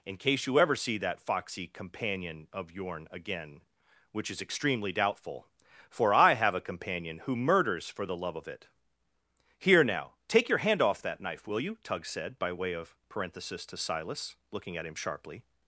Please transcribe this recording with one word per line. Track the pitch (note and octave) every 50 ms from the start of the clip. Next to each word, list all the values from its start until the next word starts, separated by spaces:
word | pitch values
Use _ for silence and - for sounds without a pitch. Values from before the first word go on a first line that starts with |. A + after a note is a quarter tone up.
| _
"In | - G2
case | F#2 - C#3 C#3 B2+ -
you | C3+ B2+ D3
ever | F3 D#3+ C#3
see | - - B2+ A2+
that | G#2 F#2+ F#2 E2 -
foxy | _ - G#2 F2+ - - - G2+ F2+
companion | D#2+ - - F#2+ F2+ - - A#2+ G#2+ G2 F#2 F2+ E2+ D#2 D#2 D#2 _
of | - G2 F#2 E2
yourn | E2+ F#2+ F#2+ F2+ E2+ D#2 D#2+ D#2
again, | - F2+ E2 G2+ F#2+ E2+ D#2 D2+ D2 D2+ _ _ _ _ _ _ _ _ _ _
which | - G#2+ G#2 -
is | G2 -
extremely | G2+ - - - - C#3+ C3+ A2+ G2+ G2
doubtful, | F2 G#2 G2+ G2+ G2+ - _ E2 C#2 C2 - _ _ _ _ _ - - - _
for | - - A#2 G2+
I | G2+ B2 E3+ F#3 C#3+
have | A2 A#2 G#2 F2+
a | F2+ -
companion | - F#2 F2 - G#2 F#2 F2 E2+ E2 D#2+ D#2+
who | - - B2+
murders | A#2 B2+ C#3+ F#3 G3 E3 A#2 F#2 D#2+ -
for | - - - G2+
the | F2+ F2+
love | E2+ F2+ F2 D#2+
of | E2 -
it | D#2+ C2+ - - _ _ _ _ _ _ _ _ _ _ _ _ _ _ _ _ _ _ _
(Here, | - F3+ F#3+ E3+ D3
now, | A2+ F#2+ D#2+ C#2 - _ _ _
take | - - A3+ A#3+ -
your | B3
hand | D3+ - G#3 G#3+ E3+
off | C3 G#2 F#2+ - -
that | F#2 E2 -
knife, | F#2+ F2+ D#2+ - -
will | G#2+ G#2 A2+
you," | C#3 G3 A3 _
Tug | _ - G#2+ F2 E2+
said, | - - F#2+ D#2+ - C3 _
by | F#2 F2+
way | F2+ F2 F#2 F#2 E2+
of | E2+ E2 - _ _ _ _
parenthesis | - G#2+ F#2+ F2 - F2+ - - G2 E2+ -
to | - -
Silas, | G#2+ - - E2+ D#2+ D#2+ F2+ C#3+ - - - - _ _ _
looking | - G2+ - G2+ F2
at | E2 E2
him | D#2+ D#2
sharply. | - - F#2 D2+ C#2+ - D#2 D2 A#2 _ _ _ _ _